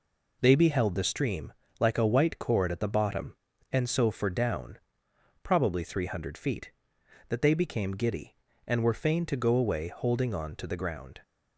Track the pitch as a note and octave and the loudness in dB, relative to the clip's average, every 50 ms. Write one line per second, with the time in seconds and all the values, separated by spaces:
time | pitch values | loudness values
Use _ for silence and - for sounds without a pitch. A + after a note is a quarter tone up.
0 | _ _ _ _ _ _ _ _ - B2+ C3+ D3 E3+ E3 C#3 C3+ A#2 G#2 F2 G2 | _ _ _ _ _ _ _ _ 6 6 8 8 6 4 4 2 2 2 0 0
1 | F#2 - - - D3 A#2+ G2 D#2 D2 - - _ _ _ _ _ A#2 A2 - - | -2 -2 -2 -4 -4 -4 -4 -6 -8 -10 -14 _ _ _ _ _ 2 2 2 2
2 | A2+ G#2+ A2 C3 D#3 E3 - _ - - A#2+ G2+ F#2 E2+ F2 - A2 G#2 A2 G#2+ | 2 4 4 4 2 2 -2 _ -2 0 2 2 2 0 0 -2 -4 0 0 0
3 | G#2+ G2+ - - - - - _ _ _ _ _ _ _ - C3 B2 A#2+ - - | 0 0 -2 -4 -6 -8 -14 _ _ _ _ _ _ _ -2 -2 -2 0 0 2
4 | A#2+ A2+ G2+ - G#2 G2 F2+ A#2 A#2+ A#2+ G2 C#2+ A#1+ A#1 - - _ _ _ _ | 2 2 0 0 -4 -2 0 0 -2 -2 -2 -4 -8 -12 -16 -20 _ _ _ _
5 | _ _ _ _ _ _ _ _ _ - F#3 E3+ C3+ G2+ E2+ F2+ E2 - - G2+ | _ _ _ _ _ _ _ _ _ 0 2 2 2 2 0 -2 -4 -4 -4 -4
6 | F2+ E2 - D#2+ - D2 C#2+ - - C#3+ - - - - _ _ _ _ _ _ | -4 -4 -6 -8 -8 -8 -10 -6 -6 -6 -6 -6 -10 -16 _ _ _ _ _ _
7 | _ _ - - - _ A#2 A#2 - D3 D#3 D#3+ F3+ - - A2+ G2+ F#2+ F#2+ G2 | _ _ -20 -20 -8 _ -4 2 2 2 4 2 0 -2 0 -2 -2 -2 -2 -2
8 | A#2 A#2 G2+ D#2 - - _ _ _ _ _ _ _ - A#2+ A#2+ A2+ A#2 A2 - | -2 -2 -2 -4 -10 -14 _ _ _ _ _ _ _ -2 -2 2 2 2 0 2
9 | - D#3 D#3+ E3+ E3+ - - B2+ B2 A#2 A#2+ B2+ B2+ G#2+ E2+ D#2 D#2+ F2 - - | 0 0 0 0 0 -2 -2 0 2 2 2 2 2 0 0 -2 -4 -8 -8 -4
10 | - A#2+ B2 B2 B2+ B2 G#2+ E2 D#2 D2+ F2 - - E2 F2+ F2 F#2 F2 D#2+ C#2 | -2 -2 0 0 -2 -2 -2 -4 -4 -6 -8 -10 -6 -6 -6 -4 -4 -6 -6 -8
11 | C2+ C2 - - - _ _ _ _ _ _ | -12 -16 -18 -20 -20 _ _ _ _ _ _